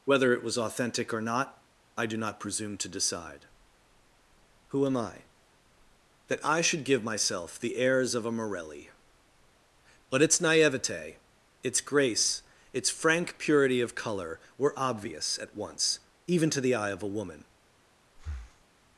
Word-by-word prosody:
Whether 135 -2 +5
it 125 - -2
was 115 +1 -2
authentic 120 +1 -2
or 110 - -2
not 120 +5 -2 0.4
I 120 - -1
do 110 0 -5
not 105 -2 -5
presume 105 0 -5
to 100 - -4
decide; 85 -6 -3 1.2
who 140 0 +1
am 135 -2 0
I 110 -7 -7 1.0
that - - -1
I 155 +3 +3
should 165 -4 +3
give 135 -3 +2
myself 100 -7 -1
the 120 - -4
airs 130 -1 +2
of 120 -2 -3
a 115 - -3
Morelli? 100 -10 -7 1.2
But 130 +2 +2
its 155 0 +8
naivete 160 -5 +3 0.5
its - - +2
grace, 140 -6 +3 0.3
its - - +1
frank 160 +2 +1
purity 135 -5 +4
of 120 - -3
colour, - - -6 0.2
were 145 0 0
obvious 125 -6 -2
at - - -13
once, - - 0 0.3
even 175 -2 +3
to 140 - +2
the 130 -1 +2
eye 105 -3 -2
of 95 -1 -7
a 100 -1 -6
woman. 105 -4 -9
120 Hz, 145 wpm, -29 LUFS, 105-140 Hz, 1.2 s, its